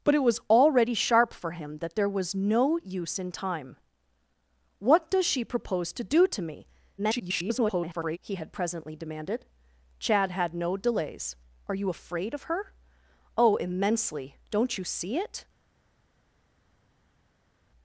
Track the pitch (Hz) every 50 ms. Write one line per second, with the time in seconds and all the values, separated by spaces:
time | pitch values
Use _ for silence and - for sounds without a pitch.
0 | _ 302 285 302 269 240 220 - _ _ 226 233 269 311 277 254 233 226 240 -
1 | - - 240 226 240 233 - - - 170 170 165 156 147 151 151 165 165 _ 214
2 | 202 202 196 196 185 170 - 196 190 202 220 233 254 294 330 339 - 190 185 185
3 | 175 - - 190 180 147 - - - 190 175 156 131 131 - _ _ _ _ _
4 | _ _ _ _ _ _ _ _ _ _ _ _ _ _ _ _ 196 226 294 339
5 | 320 _ - 370 349 - - 262 226 _ - 233 - - 190 180 175 - - -
6 | 226 185 285 330 370 370 - - 170 160 147 90 - _ - _ _ _ _ -
7 | 202 208 226 247 190 175 - - 175 202 226 - 233 214 - 175 175 170 170 175
8 | 156 160 165 180 _ - 196 175 160 - - - 180 170 180 165 - 156 156 151
9 | 165 156 156 156 156 160 214 254 - _ _ _ _ _ _ _ _ _ _ _
10 | - - 220 202 196 180 170 190 180 170 156 175 170 170 185 196 - 240 233 196
11 | 156 139 92 - - - - - _ _ _ _ _ - 196 196 202 190 165 -
12 | - - 175 170 185 226 294 277 - - 330 370 415 - _ _ _ _ _ _
13 | _ _ _ _ _ _ _ - 240 226 196 - - 180 180 185 196 208 226 220
14 | - - 156 147 131 147 - _ _ _ - 208 247 254 - - 185 - - -
15 | 170 185 233 330 427 - - - - _ _ _ _ _ _ _ _ _ _ _
16 | _ _ _ _ _ _ _ _ _ _ _ _ _ _ _ _ _ _ _ _
17 | _ _ _ _ _ _ _ _ _ _ _ _ _ _ _ _